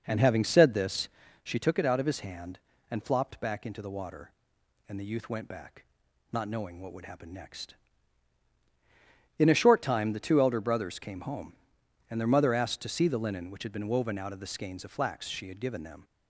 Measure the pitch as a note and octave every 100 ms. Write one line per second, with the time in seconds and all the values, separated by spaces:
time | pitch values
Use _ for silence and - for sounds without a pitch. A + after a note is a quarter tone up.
0 | - G#2+ C3 A2 G#2+ E3+ D#3 G#2+ F#2+ -
1 | - _ - _ - A#2+ - E3 D3 B2+
2 | C#3 C#3+ G2+ F2 F2 F#2 _ _ _ A2+
3 | - B2+ C3+ - A2+ G#2 A#2 G2+ G2+ G2
4 | F2+ D#2+ C#2+ _ _ _ _ _ - G2+
5 | G2+ A2 - A2 - F2+ C#2 - _ _
6 | _ _ _ A#2 G#2 A2 F#2+ F2 F#2+ F2
7 | E2+ F2+ E2 F#2 - - - _ _ _
8 | _ _ _ _ _ _ _ _ _ _
9 | _ _ _ - D#3+ D3 A#3+ A#3 - A#2
10 | G#2+ G#2+ - D#3 C3 A#2 A2 A#2 F#2 -
11 | - F#2+ F#2 C3+ D#2+ _ _ _ _ _
12 | _ A2+ A2+ C#3 C#3 A#2 A#2+ - A2 -
13 | E3+ A#2+ A2 F#2+ F2+ G2 A2 G#2 G#2 B2
14 | A2+ G2+ G2 G2 G2 - G2+ F#2 G2 -
15 | B2+ D#2+ - - F#2+ F#2+ B2+ G#2+ D#2+ D2+
16 | - _